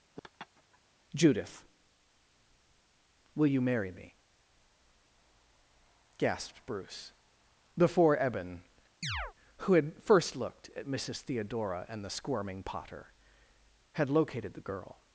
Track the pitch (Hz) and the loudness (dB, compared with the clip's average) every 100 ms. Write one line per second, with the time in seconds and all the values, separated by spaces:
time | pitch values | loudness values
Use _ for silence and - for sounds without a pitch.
0 | _ - - _ - _ _ _ _ _ | _ -20 -20 _ -20 _ _ _ _ _
1 | _ 143 160 101 90 - - _ _ _ | _ 6 6 6 -2 -14 -20 _ _ _
2 | _ _ _ _ _ _ _ _ _ _ | _ _ _ _ _ _ _ _ _ _
3 | _ _ _ 143 151 135 127 120 95 87 | _ _ _ 2 2 4 2 0 -2 -8
4 | 82 _ _ _ _ _ _ _ _ _ | -18 _ _ _ _ _ _ _ _ _
5 | _ _ _ _ _ _ _ _ _ _ | _ _ _ _ _ _ _ _ _ _
6 | _ - 127 92 - - - 104 90 - | _ -2 -2 -2 -8 -14 -10 -8 -8 -16
7 | - _ _ _ _ _ _ - 170 180 | -18 _ _ _ _ _ _ 2 2 6
8 | 165 147 131 107 90 87 - _ _ _ | 6 6 2 0 -6 -12 -16 _ _ _
9 | - - 554 - _ - - 175 147 - | -8 -6 -8 -12 _ -8 4 4 4 -8
10 | - 196 - 135 104 - - - 139 131 | 6 6 6 -6 -8 -8 -14 -12 -6 -6
11 | - 117 - 123 104 120 104 90 - 110 | -6 -10 -6 -4 -4 -4 -4 -6 -8 -10
12 | 101 - - 120 101 95 - 90 - 76 | -8 -8 -4 -4 -4 -8 -8 -10 -10 -16
13 | - _ _ _ _ _ _ _ _ - | -16 _ _ _ _ _ _ _ _ -2
14 | 135 151 156 127 98 - - 98 98 - | 2 2 2 -2 -8 -10 -8 -8 -10 -20
15 | _ | _